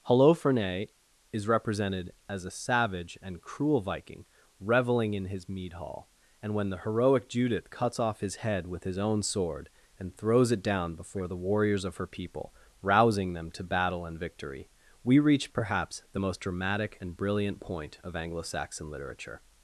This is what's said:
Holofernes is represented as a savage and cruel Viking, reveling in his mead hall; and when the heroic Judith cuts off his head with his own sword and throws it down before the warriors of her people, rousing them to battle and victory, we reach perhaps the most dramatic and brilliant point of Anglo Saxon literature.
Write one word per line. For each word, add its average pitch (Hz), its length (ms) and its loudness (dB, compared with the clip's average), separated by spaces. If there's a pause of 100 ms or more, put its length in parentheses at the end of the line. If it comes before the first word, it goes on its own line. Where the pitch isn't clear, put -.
Holofernes 127 800 4 (420)
is 104 160 -4
represented 101 640 0 (160)
as 95 160 -8
a 90 80 -10
savage 101 720 -2
and 185 200 -10
cruel 143 400 0
Viking, 92 440 -8 (340)
reveling 120 540 2
in 95 120 -2
his 90 220 -8
mead 92 260 -8
hall; - 360 -12 (320)
and 107 140 -4
when 101 160 0
the 92 80 -6
heroic 120 500 2
Judith 120 400 0
cuts - 300 -2
off 113 220 -2
his 98 160 -4
head 101 280 -2
with 87 180 -8
his 92 140 -4
own 107 240 2
sword 85 480 -2 (300)
and 92 180 -8
throws 120 340 4
it 101 120 0
down 90 320 0
before 90 320 -8
the 90 80 -6
warriors 101 500 2
of 90 120 -6
her 92 100 -6
people, - 440 -10 (300)
rousing 98 520 4
them 82 180 -8
to - 120 -10
battle 90 440 -2
and 82 100 -8
victory, 78 520 -10 (340)
we 127 160 8
reach 147 340 4
perhaps 98 480 -2 (120)
the 98 60 -2
most 95 220 -2
dramatic 98 640 -4
and 87 160 -10
brilliant 101 420 0
point 80 420 -8
of 85 140 -10
Anglo 82 260 -6
Saxon 76 480 -8
literature. 67 520 -12 (220)